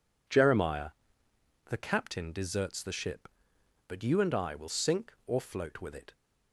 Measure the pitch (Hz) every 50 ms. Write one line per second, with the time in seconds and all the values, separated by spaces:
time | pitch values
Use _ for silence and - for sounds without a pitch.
0 | _ _ _ _ _ _ - 135 135 139 135 107 87 80 78 76 73 76 _ _
1 | _ _ _ _ _ _ _ _ _ _ _ _ _ - 120 - - - - 214
2 | - - - - 85 80 82 98 95 87 85 101 95 87 - - - 95 90 -
3 | - 95 76 - _ - _ _ _ _ _ _ _ _ _ _ _ - 104 98
4 | 107 117 156 202 202 180 135 104 90 80 73 73 76 80 - - - - 170 196
5 | 226 - - _ _ - 120 127 - - - 95 87 78 - - 90 78 71 69
6 | - - _ _ _ _ _ _ _ _